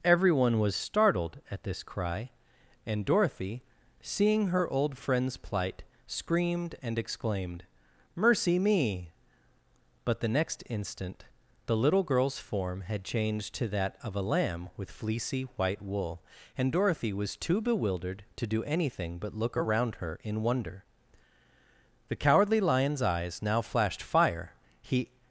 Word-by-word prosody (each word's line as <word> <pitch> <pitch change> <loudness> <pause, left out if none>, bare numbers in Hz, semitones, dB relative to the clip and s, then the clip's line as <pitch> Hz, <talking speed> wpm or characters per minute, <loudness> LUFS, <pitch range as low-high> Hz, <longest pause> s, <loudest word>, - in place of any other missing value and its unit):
Everyone 170 -9 +6
was 105 -2 +2
startled 195 - +2
at - - -7
this - - -5
cry, 90 +7 -4 0.6
and 105 -2 -2
Dorothy, 125 - +1 0.4
seeing 210 0 +3
her 180 -1 +2
old 135 0 0
friend's 130 -1 0
plight, 95 -3 -4 0.2
screamed 175 0 -1
and 115 -3 -4
exclaimed: 95 -6 -3 0.5
"Mercy 190 -3 +5
me!" 130 - +2 0.9
But - - 0
the 115 - 0
next 140 +9 0
instant 100 -5 -6 0.4
the 115 - +2
little 150 - +5
girl's 135 -5 +1
form 95 -2 -4
had 95 +1 -5
changed 110 0 -2
to 120 - -2
that 95 -2 -1
of 110 -4 -7
a 100 - -1
lamb 95 - 0
with 95 - -8
fleecy 115 +4 -3
white 95 +2 -1
wool, 95 -4 -4 0.3
and 130 0 +2
Dorothy 170 - +2
was 100 +1 -3
too 180 +6 0
bewildered 100 - -1
to 120 - -3
do 110 +1 0
anything 125 - -2
but 105 +3 -7
look 115 +2 -2
around 110 +1 +1
her 80 -2 -7
in 110 0 -3
wonder. 110 -6 -1 1.3
The - - -1
Cowardly 210 +2 +6
Lion's 140 -6 +2
eyes 85 -3 -1
now 105 +2 +2
flashed 105 - 0
fire; - - +2 0.3
he 125 -1 -1
115 Hz, 140 wpm, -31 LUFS, 100-155 Hz, 1.3 s, Everyone